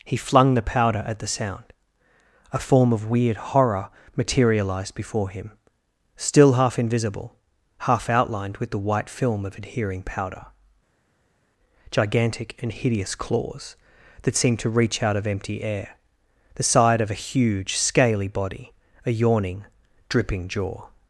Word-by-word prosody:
He 130 - -3
flung 130 +2 +5
the 120 - +3
powder 115 -1 +1
at 110 -3 -6
the 105 - -9
sound. 100 -1 -4 0.9
A - - -2
form 125 -3 +5
of 110 -1 -2
weird 120 -2 +2
horror 110 -7 +1 0.3
materialized 100 -6 +1
before 105 -2 -4
him, 110 +1 -12 0.7
still 145 -2 +7
half 125 -1 +2
invisible, 115 -1 -2 0.4
half - - 0
outlined 110 -5 0
with 120 0 -7
the 105 - -3
white 105 +1 -2
film 110 -6 -2
of 100 +3 -11
adhering 100 -2 -6
powder: 95 -1 -8 1.4
gigantic 115 +1 0
and 115 -2 -4
hideous 110 -8 -2
claws, - - -5 0.5
that - - -1
seemed 115 -4 +3
to 115 -1 -2
reach 115 0 +1
out 105 -2 +2
of 105 +1 -3
empty 105 +1 -5
air, 105 -2 -6 0.6
the - - -4
side 115 -1 +6
of 110 -1 -2
a 100 0 -6
huge, 105 -8 0
scaly 110 -9 +3
body, 100 +5 -7 0.3
a 125 - 0
yawning, 110 -4 0 0.4
dripping 90 -3 -1
jaw. 95 -1 -6
110 Hz, 140 wpm, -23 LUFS, 100-120 Hz, 1.4 s, still